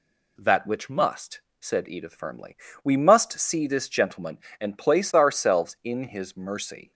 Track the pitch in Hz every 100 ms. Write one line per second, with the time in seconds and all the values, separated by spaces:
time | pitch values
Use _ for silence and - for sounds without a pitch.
0 | _ _ _ - 104 95 - 104 - 139
1 | - - - - _ _ - 101 - 87
2 | 82 - 76 60 50 - - - 139 135
3 | 156 220 - - - 165 147 135 - -
4 | 98 - 82 80 - - 107 101 - 165
5 | 202 - 147 - 113 90 85 - 117 120
6 | 131 98 92 - 92 101 - - -